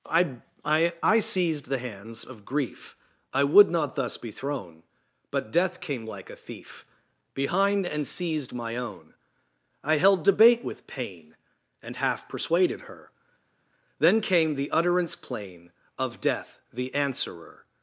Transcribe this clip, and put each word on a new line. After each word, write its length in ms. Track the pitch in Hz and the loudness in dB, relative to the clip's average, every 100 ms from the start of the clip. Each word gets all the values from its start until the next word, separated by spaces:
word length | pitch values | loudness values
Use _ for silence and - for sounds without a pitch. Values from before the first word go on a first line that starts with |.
I 220 | - 160 170 123 _ _ | 0 0 0 -2 _ _
I 280 | - 156 170 - | -2 2 0 0
I 180 | 165 220 | 2 4
seized 500 | - 180 170 147 131 | 4 2 2 0 -2
the 80 | 131 | -4
hands 460 | 120 98 107 117 | -4 -8 -8 -8
of 220 | 127 113 | -8 -12
Grief; 500 | 101 139 120 - - - _ _ _ | -4 -2 -2 -6 -18 -20 _ _ _
I 100 | 135 | -2
would 260 | 143 175 180 | 6 8 8
not 280 | 170 143 143 | 4 0 -2
thus 200 | 123 - | -2 -4
be 140 | 120 | -6
thrown; 520 | - 139 135 90 80 _ _ _ _ _ | -6 -4 -4 -6 -16 _ _ _ _ _
But 220 | 139 113 | -4 0
Death 300 | 156 185 - | 0 0 -4
came 240 | - 127 | -6 -6
like 240 | 110 98 - | -6 -8 -10
a 60 | 104 | -12
thief 500 | - 202 - - - _ _ _ _ | -10 -10 -10 -16 -18 _ _ _ _
Behind 500 | - 135 185 196 202 | -4 -2 2 2 2
and 220 | 180 151 139 | 0 -2 0
seized 460 | - 175 156 131 | 0 0 -2 -4
my 240 | 123 117 120 | -6 -4 -4
own 380 | 120 90 78 _ _ _ _ _ _ _ | -4 -8 -16 _ _ _ _ _ _ _
I 140 | 147 156 | 0 4
held 260 | 190 190 | 4 6
debate 400 | 160 165 233 233 | 2 6 6 6
with 240 | 131 107 - | -2 -6 -10
Pain, 480 | - 113 87 78 - _ _ _ _ | -8 -8 -8 -18 -20 _ _ _ _
And 140 | 117 123 | -12 -4
half 320 | 135 120 - | -4 -4 -6
persuaded 540 | 135 - 175 180 101 | -6 0 2 2 0
her; 280 | - 87 78 _ _ _ _ _ _ _ _ _ | -10 -16 -18 _ _ _ _ _ _ _ _ _
Then 200 | 156 214 | 2 4
came 360 | - 180 160 139 | 2 2 2 0
the 160 | 139 | 0
utterance 420 | 156 175 180 170 | 0 2 0 0
plain 560 | - - 117 98 87 85 _ _ - | -6 -8 -8 -8 -12 -20 _ _ -6
Of 200 | 131 104 | -6 0
Death, 380 | - 107 - - _ | 0 0 -8 -20 _
the 200 | 120 127 143 | -6 -4 -2
Answerer. 680 | 143 123 110 85 78 - _ _ | -2 -2 -4 -6 -16 -20 _ _